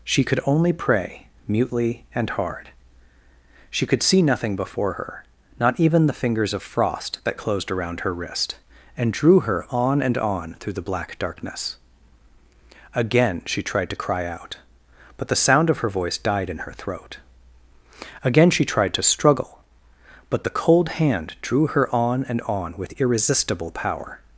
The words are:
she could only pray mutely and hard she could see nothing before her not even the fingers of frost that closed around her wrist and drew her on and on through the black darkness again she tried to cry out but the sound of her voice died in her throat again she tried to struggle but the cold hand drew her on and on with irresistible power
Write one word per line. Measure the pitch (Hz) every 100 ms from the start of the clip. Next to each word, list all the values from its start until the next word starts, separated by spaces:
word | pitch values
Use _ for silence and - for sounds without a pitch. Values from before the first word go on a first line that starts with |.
she | - -
could | 127 131
only | - 147 175
pray | 170 - 107 87 - - _ -
mutely | 107 123 120 117 120 -
and | 127 110
hard | - 87 - - - - - - _ _ _ _ - -
she | -
could | 123 -
see | - 190
nothing | 156 120 113
before | 95 92 - 101
her | - - - - _ _ -
not | 123 123
even | 160 165 156
the | -
fingers | 123 110 101
of | 98
frost | - - 101 - - -
that | 113
closed | - 113 101 -
around | 92 85 85
her | 98
wrist | 87 82 - - - _ - - -
and | 117
drew | - 151 185
her | 113 90 -
on | 123 123 143
and | 131 120
on | 107 92 82 76
through | -
the | 95
black | 87 90 82 -
darkness | 90 - - - - - _ _ _ _ _ - _ _ - - -
again | 127 113 120 120 85
she | - -
tried | - 104 90
to |
cry | - - 92
out | 87 82 - - _ _ _ - - -
but | -
the |
sound | 113 - 135 165
of | 147
her | 113
voice | 98 87 -
died | 110 101 90
in | 82
her | -
throat | - - 90 - - - - - - - - _ - - -
again | 131 143 175
she | -
tried | - - 95
to | -
struggle | - - 151 139 - - _ _ _ _ - - _
but | 120
the | -
cold | - - 170 165
hand | - 156 98 80 -
drew | - 123 156
her | 143 127
on | 120 120 127
and | 131 117
on | - 101 85 85
with | 90 -
irresistible | 127 117 - 135 - 101 85
power | - 101 76 67 - _